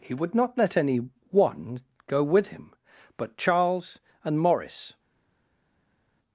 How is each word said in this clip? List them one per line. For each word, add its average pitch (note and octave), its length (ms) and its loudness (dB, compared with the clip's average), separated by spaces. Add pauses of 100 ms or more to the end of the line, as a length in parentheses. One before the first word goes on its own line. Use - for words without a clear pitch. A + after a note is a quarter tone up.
He B2+ 120 -8
would E3 180 -6
not B3 240 0
let G#3 200 2
any C3 320 0 (200)
one C#3 480 2 (300)
go C#3+ 160 0
with F3+ 240 2
him - 260 -20 (440)
but A2+ 200 -8
Charles F3+ 640 0 (240)
and D3+ 160 -2
Morris. D#3 540 0 (1400)